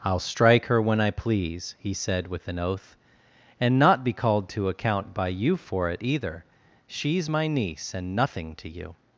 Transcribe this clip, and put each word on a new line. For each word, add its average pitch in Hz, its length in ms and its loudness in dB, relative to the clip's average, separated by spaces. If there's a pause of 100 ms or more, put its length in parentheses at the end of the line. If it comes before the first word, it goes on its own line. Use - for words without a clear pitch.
"I'll 92 160 0
strike 117 460 6
her 117 160 4
when 107 180 2
I 104 120 4
please," 90 640 -2
he 101 160 -6
said 90 340 -2
with 90 200 -8
an 87 100 -6
oath, 90 380 -4 (640)
"and 123 180 4
not 139 260 6
be 123 100 0
called 107 360 0
to 98 200 -2
account 98 440 -2
by 95 140 -2
you 107 300 0
for 92 320 -4
it 87 120 -6
either; 113 440 -6 (420)
she's 156 420 -4
my 156 200 -2
niece, 113 460 -4
and 92 220 -6
nothing 87 400 -2
to - 140 -14
you." 85 260 -12 (220)